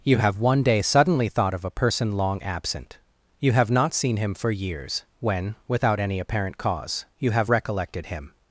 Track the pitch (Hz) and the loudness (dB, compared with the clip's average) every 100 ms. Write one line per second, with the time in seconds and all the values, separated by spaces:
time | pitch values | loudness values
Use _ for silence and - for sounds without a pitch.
0 | - 120 104 101 120 135 127 107 - 139 | 4 4 4 2 2 4 4 2 4 4
1 | 147 160 110 - 95 92 90 - 120 - | 4 2 0 0 0 -2 -6 -2 0 0
2 | 113 101 95 98 98 85 - 76 - - | -2 0 -2 -2 -6 -6 -6 -8 -12 -20
3 | _ _ _ _ 139 120 110 127 151 - | _ _ _ _ 2 4 4 2 2 0
4 | 131 107 107 95 117 104 95 78 64 - | -2 0 -2 -2 -4 -2 -4 -6 -8 -10
5 | _ _ 117 95 95 107 - 123 120 104 | _ _ -2 -2 -4 -8 -6 0 2 0
6 | 101 95 87 110 95 - 110 85 - - | -2 -4 -4 -4 -4 -4 -4 -4 -6 -10
7 | - _ 127 113 107 117 - 101 87 90 | -10 _ 0 0 2 0 0 -4 -4 -8
8 | 80 80 69 _ _ | -8 -10 -10 _ _